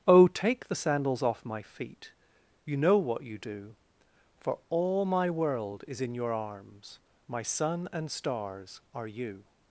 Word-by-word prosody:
Oh, 180 Hz, 0 st, +13 dB
take 220 Hz, +7 st, 0 dB
the -, -, -2 dB
sandals 140 Hz, -5 st, +1 dB
off 120 Hz, -2 st, 0 dB
my 110 Hz, -2 st, -6 dB
feet, -, -, -12 dB, 0.5 s
You 145 Hz, -, -3 dB
know 170 Hz, +9 st, +6 dB
what 140 Hz, -, -1 dB
you 110 Hz, -4 st, -10 dB
do; 105 Hz, -1 st, -11 dB, 0.6 s
For -, -, -2 dB
all 185 Hz, +4 st, +2 dB
my 185 Hz, -1 st, +2 dB
world 130 Hz, -12 st, -2 dB
is 135 Hz, -2 st, -8 dB
in 120 Hz, -2 st, -3 dB
your 120 Hz, -1 st, -2 dB
arms, 105 Hz, -1 st, -9 dB, 0.3 s
My 120 Hz, -1 st, -5 dB
sun 165 Hz, -, -1 dB
and 155 Hz, -3 st, -5 dB
stars 95 Hz, -5 st, -5 dB
are 115 Hz, -2 st, -7 dB
you. 105 Hz, -3 st, -9 dB
125 Hz, 160 wpm, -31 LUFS, 110-170 Hz, 0.6 s, Oh